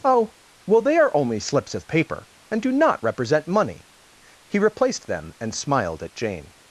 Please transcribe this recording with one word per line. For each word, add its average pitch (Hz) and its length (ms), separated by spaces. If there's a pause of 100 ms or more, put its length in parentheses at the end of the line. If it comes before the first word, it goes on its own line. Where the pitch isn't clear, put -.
Oh, 247 300 (320)
well, 220 160
they 285 160
are 302 180
only 120 240
slips - 360
of 98 100
paper, - 420 (220)
and 220 100
do 254 120
not 285 320
represent 123 440
money." 170 380 (600)
He - 100
replaced 220 480
them 82 340
and 110 140
smiled 104 480
at 82 140
Jane. 92 400 (160)